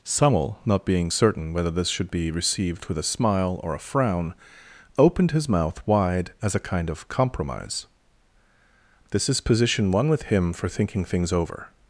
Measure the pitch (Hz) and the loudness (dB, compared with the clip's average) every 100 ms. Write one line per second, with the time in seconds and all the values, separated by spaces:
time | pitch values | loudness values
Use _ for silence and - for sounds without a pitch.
0 | - - 147 101 73 104 113 98 - 92 | -4 2 4 4 0 -4 0 0 2 2
1 | 85 - 110 95 80 85 87 82 87 - | 2 2 2 2 -4 -2 0 0 -2 -2
2 | 87 87 82 82 - - 90 85 - 82 | -4 -2 -2 -2 -4 -2 -4 -4 -6 -4
3 | - - 117 98 92 90 87 73 - 139 | -4 0 0 2 0 -4 -6 -8 -4 0
4 | 123 87 82 - - - - - - - | 0 0 -4 -8 -20 -20 -20 -20 -8 4
5 | 156 - 175 156 147 90 78 - - 107 | 4 6 2 0 0 0 0 -4 0 2
6 | 90 90 87 - 107 95 - 92 82 78 | 2 0 -4 -4 -4 -2 -2 -4 -4 -6
7 | - - 127 - 71 57 52 - - _ | -6 -2 -2 -2 -6 -8 -8 -10 -12 _
8 | _ _ _ _ _ _ _ _ _ _ | _ _ _ _ _ _ _ _ _ _
9 | _ - - 135 - 113 117 - 98 95 | _ -2 0 -2 2 2 4 2 2 2
10 | 151 151 - 101 87 85 90 - 101 98 | 2 0 2 2 2 -2 -6 -2 -2 -2
11 | 85 90 87 90 80 50 - _ | -2 -2 0 0 -2 -6 -14 _